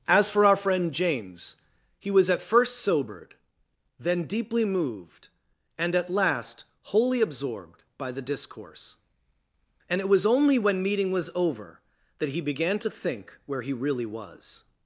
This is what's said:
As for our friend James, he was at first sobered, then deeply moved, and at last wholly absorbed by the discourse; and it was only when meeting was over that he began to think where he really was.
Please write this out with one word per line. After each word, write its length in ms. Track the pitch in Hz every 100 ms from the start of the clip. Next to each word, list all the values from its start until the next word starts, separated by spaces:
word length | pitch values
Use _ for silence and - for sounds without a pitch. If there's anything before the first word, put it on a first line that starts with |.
| -
As 220 | 185 208
for 160 | 208
our 120 | 208 196
friend 340 | 196 185 170
James, 640 | 139 180 135 95 87 - - _ _ _ _
he 120 | 202
was 180 | 190 175
at 120 | 170
first 380 | - 233 233 -
sobered, 560 | 202 160 117 92 78 - _ _ _ _ _ _
then 240 | 160 180
deeply 420 | 151 214 220 233
moved, 600 | 214 190 147 104 87 - - _ _ _ _ -
and 180 | 175
at 140 | 180 180
last 560 | 190 185 131 113 - - _
wholly 360 | - 208 247 254
absorbed 640 | 196 123 135 107 82 _ _ -
by 140 | 131
the 100 | 127
discourse; 720 | 127 143 - - 90 - - - _ _ _ _ _ _ _ _ _
and 120 | 185
it 80 | 196
was 160 | 196
only 320 | 208 254 294 262
when 240 | 202 190
meeting 300 | 190 202 190
was 180 | 185 160
over 460 | 180 175 113 90 82 _ _ _ _
that 120 | 147
he 120 | 147
began 380 | 143 135 165 202
to 100 | 208
think 480 | - 180 117 - -
where 160 | - 135
he 120 | 120
really 340 | 123 139 127 113
was. 560 | 110 95 76 - - _ _